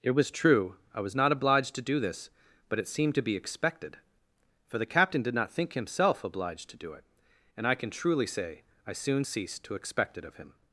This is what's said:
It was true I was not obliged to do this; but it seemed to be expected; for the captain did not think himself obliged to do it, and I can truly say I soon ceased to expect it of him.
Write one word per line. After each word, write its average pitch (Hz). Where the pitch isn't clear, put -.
It 123
was 135
true 104
I -
was 101
not 135
obliged 135
to 131
do 135
this; 95
but 107
it -
seemed 151
to 139
be 107
expected; -
for -
the 110
captain 175
did 120
not 117
think 170
himself 151
obliged 87
to -
do 82
it, 73
and 110
I 127
can 117
truly 156
say 87
I 101
soon 139
ceased -
to -
expect -
it 85
of 80
him. 73